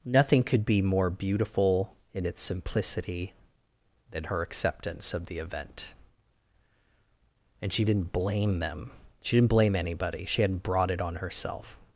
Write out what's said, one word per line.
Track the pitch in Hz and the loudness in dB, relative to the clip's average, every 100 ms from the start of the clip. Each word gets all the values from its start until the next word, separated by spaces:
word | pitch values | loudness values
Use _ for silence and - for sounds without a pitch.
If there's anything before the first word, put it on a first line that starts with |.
Nothing | 123 131 143 135 | 4 2 6 4
could | - 120 | 4 0
be | 107 101 | 2 2
more | 95 95 92 | 4 2 0
beautiful | 92 98 101 107 - 98 92 98 - _ | -2 -2 -2 -2 2 2 2 -2 -8 _
in | 101 | -6
its | 87 - | -4 -2
simplicity | - 90 - 110 - - - 87 90 - _ _ _ _ _ _ _ | -2 -2 -4 -2 0 -2 -4 -8 -8 -12 _ _ _ _ _ _ _
than | 80 | -10
her | 80 87 | -4 -4
acceptance | 82 - 85 - - 82 - | 0 0 0 -2 -10 -4 -4
of | 87 85 | -4 -6
the | 82 | -8
event. | 80 76 - - - - - _ _ _ _ _ _ _ _ _ _ _ _ _ _ _ | -8 -10 -10 -14 -14 -18 -20 _ _ _ _ _ _ _ _ _ _ _ _ _ _ _
And | 101 | -2
she | - | 2
didn't | 107 104 82 | 2 2 0
blame | 90 95 101 104 90 | -2 -2 0 0 0
them. | 78 78 123 - - _ | -2 -6 -12 -16 -20 _
She | - 120 | 0 4
didn't | 120 | 6
blame | 110 107 | 6 4
anybody. | 95 85 82 90 - | 2 -2 -4 -4 -4
She | 95 - | -4 0
hadn't | 101 92 | 2 0
brought | - 92 92 | 0 0 2
it | 90 | 0
on | 87 | -4
herself. | 85 92 - - - - - - | -6 -6 -6 -6 -8 -14 -20 -20